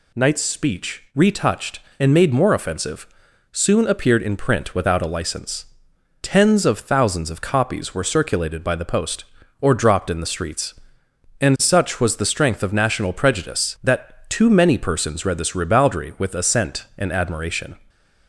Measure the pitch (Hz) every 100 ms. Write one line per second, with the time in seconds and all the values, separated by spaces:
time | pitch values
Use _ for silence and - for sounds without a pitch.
0 | _ - 131 151 - - 151 87 - -
1 | _ 135 196 202 139 87 - - _ _
2 | 139 156 180 123 202 139 - 78 73 71
3 | - _ _ _ _ - - 208 226 -
4 | 131 117 104 101 - 95 - 90 92 90
5 | 82 85 85 - - - - _ _ _
6 | _ _ - 196 208 214 165 101 - 139
7 | 117 90 80 82 - 135 127 76 78 95
8 | 90 156 151 92 80 80 87 85 82 107
9 | 80 - - - _ _ 139 123 113 98
10 | - 85 80 - 82 76 - - - _
11 | _ _ - - 139 135 - 180 - -
12 | 117 - 101 - 147 101 98 104 110 -
13 | 95 87 135 104 80 - - - - 127
14 | - - - - 226 196 175 123 - 80
15 | 78 73 98 85 82 92 85 113 139 92
16 | 71 - 95 87 - 123 82 - - -
17 | 95 92 90 80 82 - - 90 _ _
18 | _ _